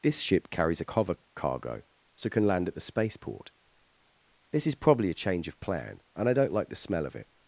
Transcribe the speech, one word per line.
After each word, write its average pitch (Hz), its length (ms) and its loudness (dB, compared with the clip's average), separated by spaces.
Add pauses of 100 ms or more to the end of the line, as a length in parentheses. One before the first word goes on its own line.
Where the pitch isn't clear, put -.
This 151 160 4
ship - 300 2
carries 82 320 0
a 82 40 -4
cover 95 340 0 (180)
cargo 62 480 -4 (320)
so - 140 -6
can 107 180 2
land 90 220 2
at - 60 -8
the - 60 -8
spaceport. - 720 -4 (1000)
This 151 160 0
is 143 80 2
probably 120 340 4
a 82 60 0
change 87 320 -2
of - 140 -12
plan 57 400 -8 (160)
and 107 120 2
I 127 40 4
don't 127 200 2
like 98 160 -2
the - 60 -10
smell 82 300 -2
of 65 100 -8
it." 53 140 -14 (180)